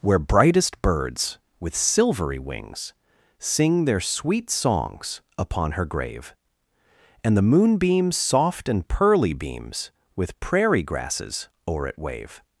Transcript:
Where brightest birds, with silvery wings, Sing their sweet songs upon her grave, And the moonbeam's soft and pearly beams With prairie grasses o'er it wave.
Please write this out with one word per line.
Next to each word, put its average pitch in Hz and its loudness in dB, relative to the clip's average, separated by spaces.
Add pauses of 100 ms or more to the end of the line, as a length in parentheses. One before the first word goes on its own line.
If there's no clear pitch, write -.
Where 98 4
brightest 135 4
birds, 67 -2 (220)
with 85 -6
silvery 95 0
wings, 64 -12 (440)
Sing 160 2
their 113 2
sweet 214 -4
songs - -2 (160)
upon 82 -2
her 90 -2
grave, 62 -8 (880)
And 110 4
the 98 6
moonbeam's 180 4
soft 156 0
and 104 0
pearly 190 2
beams 60 -10 (240)
With - -4
prairie 185 0
grasses 64 -8 (180)
o'er 76 -4
it - -10
wave. 64 -10 (180)